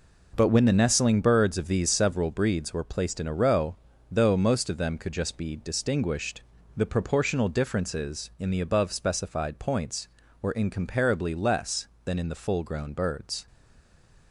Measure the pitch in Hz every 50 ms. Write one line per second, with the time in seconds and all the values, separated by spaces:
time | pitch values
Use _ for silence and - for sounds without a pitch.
0 | _ - - _ - - - - 113 90 113 117 123 113 98 98 113 120 - -
1 | 127 117 110 104 - 120 117 113 107 98 90 95 78 82 95 95 87 85 - -
2 | 107 101 87 90 85 80 76 - 101 110 98 82 76 - - 85 80 - - -
3 | 92 87 - - 80 80 78 82 117 135 120 87 78 80 87 _ _ - _ _
4 | - - 90 113 113 107 98 92 95 110 127 123 - - 87 76 85 80 82 80
5 | - 90 78 87 82 - - - 85 80 78 76 - 82 - - - - 139 147
6 | 107 87 76 73 - - - - - _ - - - - - - 107 - - 117
7 | 95 - - 143 139 - - 139 113 92 78 120 131 - - 104 90 - - 80
8 | 73 71 78 - - - - - 95 95 92 92 87 82 107 107 101 90 - -
9 | - 95 90 - - - - 82 76 76 73 - - - 139 104 80 - - -
10 | - _ _ - - _ _ _ - 98 - 113 104 95 - 98 87 - - 127
11 | 127 127 107 80 87 85 80 85 98 120 110 - - - - - - _ - _
12 | _ 95 90 90 85 82 78 - - - 98 87 80 - 78 76 73 73 76 87
13 | 90 87 73 - - - - - - _ - _ - _ _ - _ _ - _
14 | _ _ - - _ _